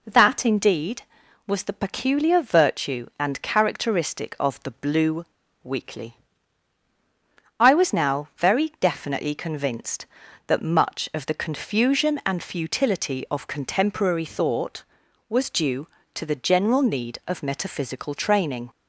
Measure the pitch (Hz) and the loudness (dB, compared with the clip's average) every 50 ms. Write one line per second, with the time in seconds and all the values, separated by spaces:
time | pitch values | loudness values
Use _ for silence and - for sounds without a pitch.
0 | _ 220 - 247 208 208 277 - - 240 214 202 - 214 185 151 151 185 240 - | _ 4 6 6 6 6 4 0 0 2 2 4 4 2 2 2 -2 -6 -8 -10
1 | - _ _ _ _ _ _ _ _ - 196 190 - - 190 _ 202 185 - - | -14 _ _ _ _ _ _ _ _ -4 -4 -4 -4 -8 -4 _ -6 -6 -6 -4
2 | - 262 277 294 294 320 359 359 277 - - 165 151 - - - - - 135 120 | -2 0 0 2 4 4 4 4 2 4 4 6 6 4 2 -4 -6 -6 -6 -6
3 | 120 - _ - 147 143 139 - - - - 214 220 208 208 - - 233 214 180 | -6 -10 _ -6 -4 -4 -4 -6 -8 0 2 2 2 2 0 -2 -2 0 0 0
4 | 151 - - - - - - _ 131 139 127 - _ 135 120 _ - 143 147 160 | -2 -2 -6 -8 -10 -10 -4 _ -2 -2 -2 -2 _ -10 -10 _ -4 0 0 2
5 | 160 160 156 165 170 _ _ _ _ _ _ _ _ 123 135 123 - - - 117 | 2 0 -2 -4 -8 _ _ _ _ _ _ _ _ -6 -6 -6 -6 -8 -12 -12
6 | 113 120 - _ _ _ _ _ _ _ _ _ _ _ _ _ _ _ _ _ | -12 -12 -14 _ _ _ _ _ _ _ _ _ _ _ _ _ _ _ _ _
7 | _ _ _ _ _ _ _ _ _ _ _ _ 226 254 285 330 370 - - 175 | _ _ _ _ _ _ _ _ _ _ _ _ 6 8 8 8 4 2 2 2
8 | 151 139 139 143 147 - _ - - 180 220 269 311 302 _ _ - 170 - - | 2 2 0 -2 -4 -10 _ 2 2 4 4 4 0 -4 _ _ 0 0 0 -2
9 | - 147 139 - - 147 147 - - 165 156 143 143 135 120 113 - - - - | -6 -4 -4 -2 -2 -4 -6 -4 -6 -6 -4 -2 -2 -4 -4 -4 -8 -10 -10 -10
10 | - _ _ - - - - - _ - - - - 156 170 165 - - - - | -12 _ _ -20 -20 -20 -20 -20 _ 0 0 0 2 2 2 2 2 2 -2 -8
11 | - - - 156 139 - 156 - - 165 151 - - - - 214 240 262 277 - | -10 -6 -6 -6 -4 -4 -6 -4 -4 -6 -6 -8 -8 -2 0 2 2 4 2 2
12 | - 302 302 247 _ - 185 170 - - - 175 160 165 - - 277 240 196 - | 2 0 0 -2 _ -4 -4 -4 -6 -6 -6 -6 -4 -4 -2 0 0 0 0 -2
13 | - - 135 131 - - 143 139 - - - 147 135 - - - 196 208 - - | -2 -6 -4 -6 -4 -6 -6 -6 -6 -8 -8 -6 -6 -4 0 0 0 0 0 0
14 | 202 185 175 165 160 - - - 170 147 117 123 165 - _ - - _ _ _ | -2 0 0 -2 -4 -6 -2 0 0 0 2 0 -2 -4 _ -14 -20 _ _ _
15 | _ _ _ _ _ _ 214 247 269 - - - 160 135 123 131 160 _ _ _ | _ _ _ _ _ _ -2 -2 -2 -2 -4 -2 0 0 -2 -2 -6 _ _ _
16 | _ _ _ - 165 147 151 131 - - 185 180 196 214 247 277 285 226 151 127 | _ _ _ -10 -4 -4 -4 -4 2 2 2 4 4 4 2 4 2 2 0 -2
17 | 120 117 117 - _ - - - - 139 139 - - - - - 135 - - - | -4 -6 -10 -10 _ -6 -6 -4 -4 -6 -4 -4 -6 -8 -4 -6 -6 -6 -6 -8
18 | - - 143 - - - 208 208 180 147 131 120 120 120 _ _ _ | -8 -8 -8 -6 0 2 2 2 2 -2 -4 -6 -8 -10 _ _ _